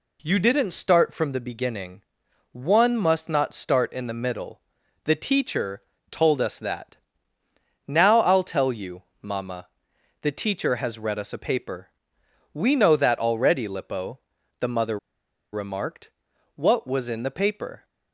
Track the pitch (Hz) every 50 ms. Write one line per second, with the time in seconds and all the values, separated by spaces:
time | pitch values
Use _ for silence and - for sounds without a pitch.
0 | _ _ _ _ - 151 185 202 175 233 254 294 247 185 - - - - 180 170
1 | 160 - - - 160 143 131 131 120 120 120 110 123 123 117 101 95 90 92 95
2 | _ _ _ _ _ _ _ _ _ _ _ 123 127 156 202 220 240 247 240 233
3 | 190 160 160 156 - - 156 147 147 - - - - - 147 127 123 - - 127
4 | 123 120 117 117 120 127 113 104 90 90 92 _ _ _ _ _ _ _ _ _
5 | _ - 156 151 - - 269 277 269 - - 131 104 98 98 - _ _ _ _
6 | _ _ - - 160 160 151 131 123 107 - - 110 101 87 87 - _ - _
7 | _ _ _ _ _ _ _ _ _ _ _ _ _ _ _ _ _ - 139 156
8 | 180 202 220 233 - 175 190 190 180 - - 151 135 131 123 110 95 92 87 92
9 | _ _ _ _ - 104 101 98 95 92 92 90 - _ _ _ _ _ _ _
10 | _ _ _ _ - 147 147 - - 220 196 - - 147 123 110 131 120 110 113
11 | 107 107 104 104 101 - - 107 - - 131 123 - - 95 90 92 _ _ _
12 | _ _ _ _ _ _ _ _ _ _ _ 147 180 247 294 269 220 175 156 139
13 | 143 123 120 - 117 117 117 110 123 147 170 143 113 98 98 95 - _ 104 95
14 | 92 101 127 _ _ _ _ _ _ _ _ _ 123 123 120 117 113 107 110 101
15 | _ _ _ _ _ _ _ _ _ _ - 104 101 101 98 95 110 160 - -
16 | - _ _ _ _ _ _ _ _ _ _ - 143 190 240 240 - 127 131 135
17 | 123 120 113 113 120 135 _ - 196 208 202 _ 107 92 - - _ _ _ _
18 | _ _